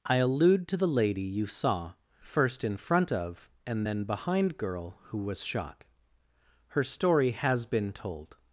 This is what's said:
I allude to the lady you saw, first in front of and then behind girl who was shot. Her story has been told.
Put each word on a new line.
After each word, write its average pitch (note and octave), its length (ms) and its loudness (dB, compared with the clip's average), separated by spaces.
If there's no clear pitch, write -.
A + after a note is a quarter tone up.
I B2+ 120 2
allude D#3+ 520 4
to F#3+ 80 -2
the F3+ 100 2
lady G#2+ 340 2
you G2 240 -2
saw, F#2 480 -2
first C3 420 0
in G#2 140 -2
front F3 340 2
of F2 380 -6
and A2 220 -2
then G#2 200 -2
behind F3 520 -2
girl F2+ 480 -6
who A2 140 -8
was G2 240 -4
shot. - 420 -8
Her C#3+ 140 0
story D3 480 2
has B2+ 340 0
been G#2 280 -2
told. D#2 440 -10